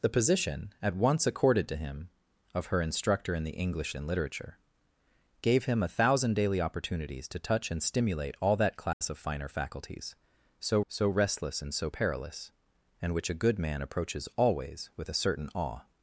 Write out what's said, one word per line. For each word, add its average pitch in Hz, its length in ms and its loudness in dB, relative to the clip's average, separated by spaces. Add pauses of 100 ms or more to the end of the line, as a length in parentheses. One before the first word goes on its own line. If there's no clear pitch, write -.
The 113 80 2
position, 104 720 2
at 101 140 0
once 131 320 4
accorded 117 400 4
to - 80 -2
him, 76 340 -6 (460)
of 87 120 0
her 90 140 2
instructor 87 540 0
in 80 80 -2
the 78 180 -4
English 85 340 -2
and 71 140 -6
literature, 85 500 -4 (840)
gave 120 260 4
him 117 180 4
a 85 80 -2
thousand 123 420 4
daily 98 260 2
opportunities 80 680 -4
to - 100 -8
touch - 320 -2
and 85 100 -2
stimulate 85 600 0
all 101 160 4
that 104 200 2
class - 320 -4
of 76 100 -8
finer 73 300 -4
faculties, - 680 -8 (420)
so - 280 2
so 104 220 2
restless 98 520 0
and 71 140 -6
so 78 160 -2
perilous, 73 640 -4 (500)
and 85 140 -2
which 85 160 -2
a 82 100 -4
good 113 180 2
man 76 220 -2
approaches 76 560 -6
always 76 580 0
with - 140 -8
a - 100 -4
certain 76 360 -2
awe. 73 280 -4 (200)